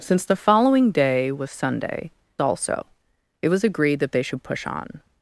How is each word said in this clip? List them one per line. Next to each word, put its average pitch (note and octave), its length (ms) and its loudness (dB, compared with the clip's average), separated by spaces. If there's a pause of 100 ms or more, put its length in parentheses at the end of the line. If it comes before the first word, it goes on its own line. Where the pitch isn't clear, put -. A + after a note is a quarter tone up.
Since - 240 0
the G3 100 0
following A#3+ 560 4
day C3+ 400 2
was C#3 200 -8
Sunday, - 600 -4 (280)
also, - 460 -2 (560)
it D#3 80 0
was F#3+ 120 2
agreed D3 380 0
that C#3 120 -2
they B2 100 2
should - 200 -6
push - 240 -8
on. - 360 -8 (200)